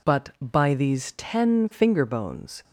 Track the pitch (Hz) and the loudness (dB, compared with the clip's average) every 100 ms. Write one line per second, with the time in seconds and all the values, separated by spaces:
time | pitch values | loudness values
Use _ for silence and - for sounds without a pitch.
0 | - 143 - _ 127 151 143 135 139 135 | 2 0 -2 _ -2 2 2 2 0 -2
1 | - - - 226 233 226 220 - 220 190 | -6 -14 -6 0 2 2 0 2 2 4
2 | 120 120 95 65 - - _ | 0 -2 -6 -8 -12 -16 _